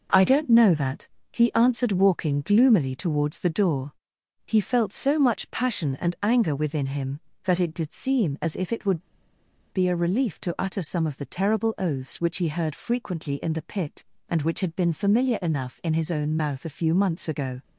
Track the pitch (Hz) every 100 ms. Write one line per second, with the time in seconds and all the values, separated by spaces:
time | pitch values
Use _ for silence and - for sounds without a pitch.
0 | _ 190 190 277 302 233 220 151 135 135
1 | - - - - 240 226 247 233 233 185
2 | 196 170 156 143 - 202 262 208 135 131
3 | 175 147 147 - 180 160 190 135 139 _
4 | _ _ _ _ - 220 - 247 208 -
5 | 269 302 269 - - - 247 - 147 131
6 | 180 - 208 247 175 143 151 147 135 143
7 | 131 139 - _ - 175 170 165 156 -
8 | 254 269 170 139 165 - 190 226 202 170
9 | _ _ _ _ _ _ _ - 180 175
10 | 175 208 254 - 180 - 190 - 165 175
11 | 160 139 135 - 202 214 226 - 185 135
12 | 131 - 170 - 170 156 160 - - 240
13 | - 170 151 143 165 156 - 208 151 -
14 | - - _ 170 147 165 180 - 175 156
15 | 196 220 262 226 165 147 131 _ 165 160
16 | 160 156 147 156 151 135 160 - 160 175
17 | 196 165 - 151 131 127 _